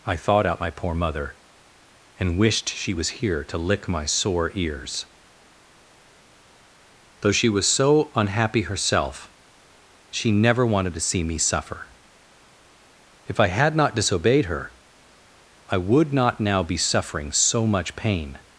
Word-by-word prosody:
I - - -2
thought 105 0 +2
out 85 -2 -1
my 85 -2 -3
poor 85 +1 -7
mother, 85 -2 -5 0.8
and 90 -2 -2
wished 110 +1 +2
she - - -4
was - - -2
here - - -4
to - - -8
lick 100 +5 -2
my 80 -5 -4
sore 85 +2 0
ears. 80 -8 -5 2.1
Though 105 - +2
she 115 +3 +4
was 100 -3 +2
so 150 +2 +4
unhappy 110 +1 +1
herself, 100 -2 -2 0.8
she 120 -2 -1
never 120 +4 +4
wanted 95 -6 0
to 80 - -9
see 90 +2 0
me 80 0 -5
suffer. 80 - -1 1.4
If - - -8
I - - +6
had 145 - +2
not 145 -7 +2
disobeyed 115 - +2
her, - - -7 0.9
I 100 - -1
would 135 - +2
not 125 -3 +1
now 100 -3 +1
be 85 +1 -5
suffering 75 -1 -1
so 115 +7 +4
much 90 -5 -1
pain. 80 -11 -4
100 Hz, 140 wpm, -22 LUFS, 85-115 Hz, 2.1 s, I